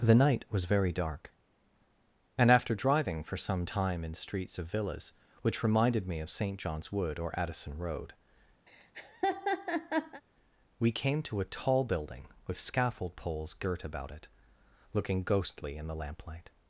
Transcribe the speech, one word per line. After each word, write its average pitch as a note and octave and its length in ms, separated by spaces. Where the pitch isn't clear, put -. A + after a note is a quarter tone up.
The A2+ 120
night C3 340
was F#2 160
very G2 260
dark, D#2+ 400
and A#2+ 140
after A#2+ 240
driving A#2 500
for F#2 140
some F2 300
time F#2 360
in D#2+ 120
streets - 420
of E2+ 80
villas G2 480
which - 180
reminded A2 460
me E2+ 140
of D#2+ 80
Saint G2 300
John's D#2 320
Wood F2+ 280
or E2 200
Addison E2 380
Road, E2 360
we A#2 120
came C#3 320
to G2+ 180
a F#2 40
tall C3 380
building D2+ 440
with - 140
scaffold A#2 560
poles D#2+ 400
girt F#2 280
about D2+ 280
it, D2+ 160
looking F#2+ 300
ghostly F2+ 520
in D#2 120
the D#2+ 80
lamplight. D#2 560